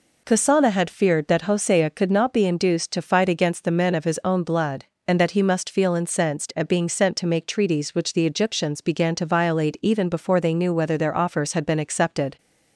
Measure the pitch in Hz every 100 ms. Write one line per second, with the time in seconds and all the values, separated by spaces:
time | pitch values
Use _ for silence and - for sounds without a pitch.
0 | _ _ - 226 - 294 269 196 175 -
1 | 196 160 151 165 - 208 - 180 156 -
2 | 190 196 247 233 190 170 185 170 - 180
3 | - 185 185 170 180 170 175 170 180 170
4 | 165 160 185 185 165 165 151 135 - _
5 | - 175 170 202 196 185 - - 190 170
6 | 170 - 165 147 - - 156 180 170 -
7 | 196 - 175 165 - - 196 151 147 170
8 | 165 - 165 151 220 - 156 147 - 156
9 | 165 170 160 170 170 160 156 - 202 214
10 | 180 170 - 180 165 165 180 165 160 156
11 | 156 - 175 160 147 170 151 156 151 -
12 | 135 - 139 - _ _ _